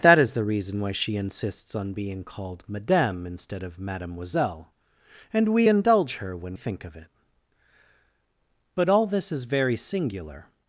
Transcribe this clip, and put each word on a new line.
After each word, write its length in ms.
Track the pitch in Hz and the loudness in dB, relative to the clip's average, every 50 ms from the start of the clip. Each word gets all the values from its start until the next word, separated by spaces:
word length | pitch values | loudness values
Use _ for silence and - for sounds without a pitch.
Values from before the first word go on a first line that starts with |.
That 180 | - 170 170 160 | 10 10 8 8
is 140 | 139 - - | 6 2 2
the 100 | 120 107 | -2 0
reason 380 | 104 107 104 95 98 98 101 | 0 0 -2 -2 -2 -4 -2
why 120 | 101 101 98 | -2 -2 -2
she 220 | - - - 107 | -4 -4 -4 -2
insists 600 | 101 98 98 - - - 104 - - - - - | -4 -4 -4 -4 -4 -4 -4 -4 -6 -10 -6 -6
on 180 | 110 98 98 95 | -6 -6 -6 -6
being 300 | 104 101 101 95 95 92 | -6 -6 -6 -6 -8 -10
called 400 | - - - 98 92 90 87 - | -12 -10 -10 -8 -8 -10 -12 -10
madame 600 | - 101 104 104 117 185 175 143 107 92 90 87 | -10 -10 -8 0 2 2 4 4 2 -2 -4 -8
instead 340 | 87 90 87 - - 101 95 | -8 -10 -10 -10 -10 -8 -8
of 180 | 92 87 87 87 | -8 -10 -10 -8
mademoiselle, 960 | 95 98 95 90 90 87 87 87 87 90 131 165 143 101 85 80 82 _ _ _ _ _ _ _ _ _ - - - _ | -8 -8 -6 -6 -8 -8 -8 -8 -8 -4 0 0 0 -2 -4 -10 -18 _ _ _ _ _ _ _ _ _ -20 -20 -18 _
and 180 | - 220 226 214 | 0 0 2 2
we 200 | 220 233 233 | 4 4 6
indulge 500 | 220 214 202 202 226 226 208 165 127 - | 6 6 6 6 6 6 6 4 0 -4
her 200 | - 104 95 92 | -8 -8 -8 -8
when 200 | 87 87 90 92 | -8 -8 -10 -10
think 320 | - - 120 98 87 - | -8 -8 -8 -8 -8 -10
of 100 | 87 78 | -14 -14
it!" 120 | 82 80 _ _ _ _ _ _ _ _ _ _ _ _ _ _ _ _ _ _ _ _ _ _ _ _ _ _ _ _ _ _ _ _ _ _ | -16 -20 _ _ _ _ _ _ _ _ _ _ _ _ _ _ _ _ _ _ _ _ _ _ _ _ _ _ _ _ _ _ _ _ _ _
"But 140 | 185 175 175 | 0 2 4
all 180 | 196 214 226 | 4 4 4
this 240 | 196 202 196 - - | 2 -2 -2 -2 -2
is 140 | 160 135 123 | -4 -6 -2
very 320 | 117 139 139 135 127 120 | -2 0 2 2 2 0
singular!" 720 | 110 - - - 190 165 120 98 95 82 76 73 73 - _ _ _ _ | 0 -2 -4 -2 -2 -2 -2 -4 -6 -10 -12 -14 -18 -20 _ _ _ _